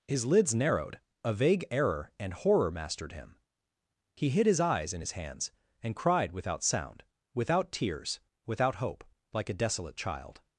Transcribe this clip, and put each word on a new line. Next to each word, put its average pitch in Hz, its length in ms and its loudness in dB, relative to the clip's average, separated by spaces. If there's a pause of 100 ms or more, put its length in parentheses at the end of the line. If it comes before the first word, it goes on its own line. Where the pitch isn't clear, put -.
His 123 180 0
lids 151 300 4
narrowed; 113 440 0 (240)
a 113 100 2
vague 127 360 2
error 101 500 0
and 95 140 -6
horror 156 380 2
mastered 80 420 -8
him. 58 240 -14 (800)
He 147 140 0
hid 185 160 4
his 196 140 6
eyes 98 340 0
in 85 80 -6
his 80 120 -6
hands 73 400 -8 (320)
and 113 120 -2
cried 165 360 2
without 90 320 -4
sound, - 400 -2 (300)
without 165 380 0
tears, - 480 -4 (260)
without 127 300 0
hope, - 280 -6 (300)
like 110 160 -4
a 92 100 -6
desolate 98 360 -2
child. 67 460 -8 (160)